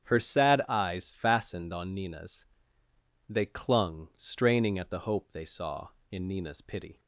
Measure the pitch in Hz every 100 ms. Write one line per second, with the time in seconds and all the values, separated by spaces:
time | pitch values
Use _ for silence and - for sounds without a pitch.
0 | - 120 - 139 139 139 - 110 92 90
1 | - - 113 117 - 87 85 85 90 95
2 | 92 80 85 - _ _ _ _ _ _
3 | _ _ - 107 101 - - 120 92 80
4 | 80 _ - - 120 120 110 95 90 90
5 | 107 104 _ 85 80 - 82 73 - _
6 | _ 95 92 95 82 73 - 98 80 -